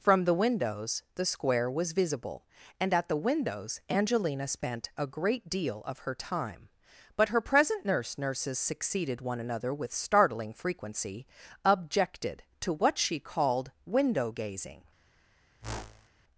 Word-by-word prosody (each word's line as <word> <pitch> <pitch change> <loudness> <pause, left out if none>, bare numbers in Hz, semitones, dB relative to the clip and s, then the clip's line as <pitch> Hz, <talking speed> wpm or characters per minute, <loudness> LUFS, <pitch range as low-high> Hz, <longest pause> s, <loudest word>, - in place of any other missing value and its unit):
From 190 -3 +6
the 175 - +6
windows 170 - 0
the 185 - -2
Square 125 -8 +2
was 165 +6 -1
visible, 160 -7 -2 0.3
and 190 +1 +1
at 175 -1 +3
the - - +1
windows 235 - -1
Angelina 190 - +1
spent 120 -3 -4
a 145 - -1
great 190 - -1
deal 165 - -3
of - - -7
her - - -5
time, - - -5 0.5
but 215 +1 +5
her 235 +2 +4
present 295 - +4
nurse 155 -12 0
nurses 135 -1 -2
succeeded 155 -3 -1
one 125 -1 -4
another 120 +1 -3
with 145 -3 -5
startling 115 - +4
frequency 110 - -5 0.4
objected 190 -1 +2 0.2
to - - 0
what - - +3
she - - +2
called 130 +2 0
"window 245 - +2
gazing." 105 -4 -7
155 Hz, 135 wpm, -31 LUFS, 120-195 Hz, 0.5 s, From